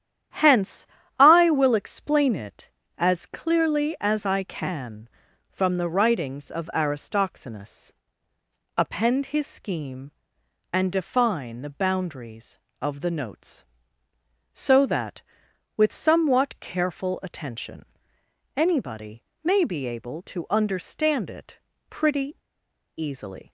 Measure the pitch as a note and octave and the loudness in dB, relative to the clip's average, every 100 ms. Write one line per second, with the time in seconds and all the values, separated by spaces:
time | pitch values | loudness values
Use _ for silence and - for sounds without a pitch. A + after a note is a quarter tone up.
0 | _ _ _ - D4+ A#3+ F#3+ - - _ | _ _ _ 4 6 6 2 -6 -14 _
1 | _ - C#4+ F4 E4+ C#4+ C4 A3 - - | _ 6 8 10 6 4 4 2 -2 -10
2 | - D4 C#4 E3+ G#2 - - _ _ - | 0 2 4 0 -4 -10 -20 _ _ 0
3 | F3+ F3+ - - - E4 D#4+ D4 D4 - | 2 2 -4 -8 0 2 2 2 -2 -2
4 | G#3 G#3+ G3+ G3 F#3+ - D3+ D#3+ B2 G#2+ | -2 0 0 -2 -4 -6 -4 -4 -6 -10
5 | A2+ _ _ _ _ - F#3 F3+ F3 F3 | -16 _ _ _ _ 0 0 2 0 2
6 | A3+ A3+ C#3 C#3 - - E3 D#3 D3+ D3 | 2 2 -2 -8 -8 -8 -4 -2 0 -2
7 | - G#3 F#3+ - C3 G#2+ G2+ - - _ | -2 -2 -2 -4 -10 -10 -12 -16 -20 _
8 | _ _ _ _ _ _ _ - E3 - | _ _ _ _ _ _ _ -2 -2 0
9 | A3+ C4 C#4 D4+ C#4 - - E3+ C#3 B2+ | 0 0 0 -2 -4 -8 -6 -6 -6 -8
10 | C#3 _ _ _ _ _ _ F#3 F#3 F#3 | -12 _ _ _ _ _ _ -2 0 -2
11 | - B3+ A#3+ E3 B2 A#2 D3 - F#3+ F#3 | 0 2 2 0 -6 -8 -10 -2 0 0
12 | F3+ C3+ A#2 A2 - - _ _ C#3+ C#3+ | -2 -8 -12 -14 -18 -20 _ _ -4 -2
13 | F3 E3 A#2 - - - _ _ _ _ | -2 -2 -4 -8 -16 -16 _ _ _ _
14 | _ _ _ _ _ - - C4+ C4+ C#3+ | _ _ _ _ _ -8 4 4 4 0
15 | A2 - _ _ _ _ _ - G#3+ - | -2 -10 _ _ _ _ _ 0 0 2
16 | - E4 D#4 B3+ C#4 - - F3+ F3+ - | 4 4 4 2 0 -6 -8 -2 -2 -2
17 | F#3 F#3 D#3 - C#3+ A2+ - E2 - _ | -4 -4 -6 -8 -8 -8 -12 -14 -20 _
18 | _ _ _ _ _ - E4+ D#4+ D3 A2 | _ _ _ _ _ -2 0 0 -2 -8
19 | G#2+ A2+ _ _ D#4 G4+ C4+ D#3 B2+ A#2+ | -10 -14 _ _ 0 0 0 -2 -4 -6
20 | A#2+ D3+ - F3+ - G#3+ G#3+ F#3 - - | -8 -10 -8 -8 -2 0 0 -2 -8 -2
21 | D#4 C#4+ D3+ F2+ - - _ _ _ - | 0 0 -4 -10 -14 -20 _ _ _ 0
22 | D4+ C#4 C#4 - _ _ _ _ _ - | 0 0 -6 -10 _ _ _ _ _ -8
23 | D3+ C3+ G2+ F#2 - | -6 -6 -10 -12 -14